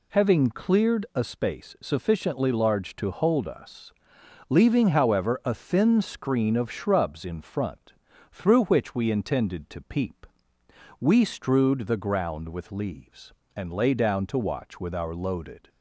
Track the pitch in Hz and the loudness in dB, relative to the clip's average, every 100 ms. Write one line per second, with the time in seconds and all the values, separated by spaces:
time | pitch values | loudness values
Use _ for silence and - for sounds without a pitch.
0 | _ 202 202 175 127 - - 196 226 233 | _ 0 4 4 4 0 0 2 4 0
1 | 196 - - - 107 71 - - - 139 | -2 -4 -6 -2 -4 -4 -14 -20 -4 -2
2 | - 214 180 127 131 113 110 104 95 - | 0 0 0 -2 0 2 2 2 -4 -6
3 | 98 - 160 156 87 55 - - - _ | -6 0 0 0 -4 -10 -18 -20 -20 _
4 | _ _ - - - 143 226 240 220 151 | _ _ -20 -20 0 4 4 4 4 4
5 | 123 98 92 127 127 113 - 180 226 226 | 2 2 0 -2 -4 -6 -2 2 4 2
6 | - - 135 127 110 117 117 - - 190 | 0 -6 -2 0 2 0 -2 -6 0 0
7 | 90 80 90 82 - - 110 - _ _ | 0 -4 -10 -10 -8 -4 -4 -6 _ _
8 | _ - _ - 185 247 196 160 - 123 | _ -20 _ -4 2 2 4 2 2 -2
9 | 113 107 - 135 104 85 76 - - 147 | 0 0 0 -2 -2 -4 -10 -18 -6 -4
10 | 120 _ - _ _ _ _ - - - | -4 _ -20 _ _ _ _ -20 -20 -2
11 | 131 233 220 - - 131 135 135 101 110 | 2 4 2 -2 0 2 2 0 -2 -4
12 | 101 98 85 78 80 87 - 101 104 67 | -2 -2 -2 -6 -8 -8 -8 -6 -6 -8
13 | - - - _ _ - 90 90 127 123 | -18 -20 -20 _ _ -12 -8 -2 -2 0
14 | 110 98 98 131 95 69 62 - 90 87 | 0 0 -2 -4 -4 -6 -10 -10 -8 -6
15 | 85 85 92 90 78 - _ _ | -6 -6 -6 -6 -8 -18 _ _